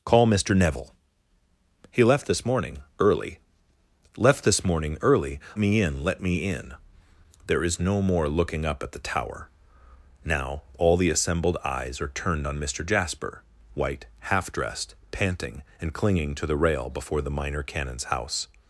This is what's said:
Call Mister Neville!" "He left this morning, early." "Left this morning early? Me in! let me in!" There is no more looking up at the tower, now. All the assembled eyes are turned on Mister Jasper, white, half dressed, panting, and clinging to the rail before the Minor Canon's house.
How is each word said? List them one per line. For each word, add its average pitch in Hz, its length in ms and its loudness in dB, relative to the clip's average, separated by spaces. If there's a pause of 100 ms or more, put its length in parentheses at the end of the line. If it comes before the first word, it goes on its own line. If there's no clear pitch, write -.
Call 120 220 8
Mister 104 300 4
Neville!" 85 400 2 (960)
"He 120 120 4
left 135 220 6
this - 180 -2
morning, 110 360 -2 (200)
early." 85 380 2 (800)
"Left 127 260 4
this - 220 2
morning 78 380 0
early? 87 360 2 (200)
Me 104 240 2
in! 71 200 -2
let 107 200 -2
me 90 260 0
in!" - 280 -8 (720)
There 78 160 2
is 85 160 -2
no 98 220 2
more 90 260 2
looking 80 380 -2
up 78 180 -4
at - 100 -8
the - 140 -12
tower, - 440 -6 (760)
now. 71 380 -4 (160)
All 85 180 6
the 90 140 4
assembled 85 520 0
eyes 65 380 -6
are 69 80 -4
turned 76 380 -4
on 73 120 -4
Mister 73 260 -6
Jasper, - 580 -2 (320)
white, 69 320 -4 (140)
half 95 300 -2
dressed, - 440 -6 (160)
panting, 85 520 -4 (160)
and 80 140 -6
clinging 85 440 0
to - 100 -4
the 76 100 0
rail 73 320 2
before 69 320 -4
the 71 160 -4
Minor 71 260 -4
Canon's 65 420 -8
house. - 440 -6 (220)